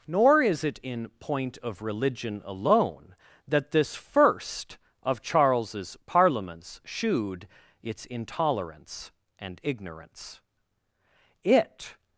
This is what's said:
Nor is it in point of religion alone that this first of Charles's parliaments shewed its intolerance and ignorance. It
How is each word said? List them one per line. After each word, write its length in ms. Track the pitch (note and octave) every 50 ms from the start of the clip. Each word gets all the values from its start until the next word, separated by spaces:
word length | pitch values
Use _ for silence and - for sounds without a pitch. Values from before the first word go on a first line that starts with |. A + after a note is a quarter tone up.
| _
Nor 340 | - D#3+ F#3+ A3+ C4+ D4+ D4+
is 220 | C#4+ A3 E3 C#3+ -
it 160 | D3+ A#2 - -
in 260 | C3 B2 A#2 A2+ - _ _
point 380 | - - D3 C3+ C3 B2+ - -
of 220 | - A#2+ G2+ -
religion 600 | G#2+ A2 G#2 G#2+ B2+ C#3 B2 - - A2+ G#2 G2+ -
alone 680 | F#2+ G2 F#2+ G#2 C#3+ G#3 A#3 F3+ F#2+ D#2 C#2 C#2+ F#2 F#2+ _ _ _ _ _ _
that 240 | - C#3 D3 C#3 _
this 240 | - D#3 D3 - -
first 800 | - - _ - C#4+ D4 A3 G#2 - - - - - - - - _ _ _ _ _ _
of 180 | B2+ C3 -
Charles's 760 | - - - D#3+ C#3+ C3+ B2+ A#2+ A2+ G2 - G#2 F#2 - - - _
parliaments 760 | - - F3 F#3 F3+ C#3 A2 F#2+ F2+ E2+ E2 E2+ - - - _
shewed 640 | - - - A3+ A3+ F#3+ B2 G#2 G2 F#2 F2+ G2 - _ _ _ _ _ _
its 240 | _ A2+ A2 - -
intolerance 1040 | - B2 A#2 A2+ - - - E3 D3+ C3+ G#2 F2+ E2 D#2 D2+ - - - - - - _ _ _ _ _ _
and 220 | G2+ F#2+ F2+ E2+
ignorance. 760 | - D3 C3+ G#2+ G2+ F2 D#2+ D#2+ E2 _ _ - - - - _ _ _ _ _ _ _ _ _ _ _ _ _ _ _ _ _ _ _ _ _
It 560 | _ F3 B3 B3 - - _ - - - - _ _ _ _